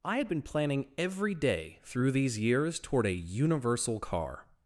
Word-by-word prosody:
I 240 - 0
had 285 -8 -1
been 160 -5 -1
planning 140 -2 -1
every 190 +4 0
day 85 - -1
through 130 +1 +1
these 135 -4 +2
years 140 +9 +2
toward 125 -6 +1
a 100 - +2
universal 120 - 0
car. - - -5
135 Hz, 165 wpm, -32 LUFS, 120-160 Hz, -, these